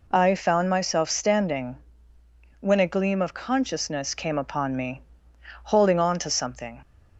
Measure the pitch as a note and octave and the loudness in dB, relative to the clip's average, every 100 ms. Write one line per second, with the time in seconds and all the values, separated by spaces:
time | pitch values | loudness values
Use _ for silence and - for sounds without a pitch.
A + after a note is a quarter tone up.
0 | - F#3 F#3 G3 - E3+ F#3 F#3 F3+ E3 | 2 4 4 4 2 2 2 0 0 -2
1 | D#3 - G#3+ G#3 F#3+ C#3 B2 C3 - - | 0 0 2 2 0 -2 -6 -10 -18 -20
2 | - - _ _ - - G3 G3+ F3+ G3 | -20 -20 _ _ -20 -6 2 2 4 2
3 | G3 G3 F3 - - C4 B3+ D#3+ - D3 | 0 0 -2 -4 -2 0 0 -4 -4 -4
4 | C#3 - E3 D3 C#3 D3 C#3 C3 B2+ C3 | -6 -6 -2 -2 -2 -4 -2 -2 -6 -10
5 | - - - _ - - - G#3+ G3+ F3 | -18 -20 -20 _ -20 -20 0 4 6 4
6 | E3+ F3 D#3 - B2+ B2+ A#2 A#2+ - - | 2 0 -4 -4 -4 -8 -14 -14 -20 -20
7 | _ | _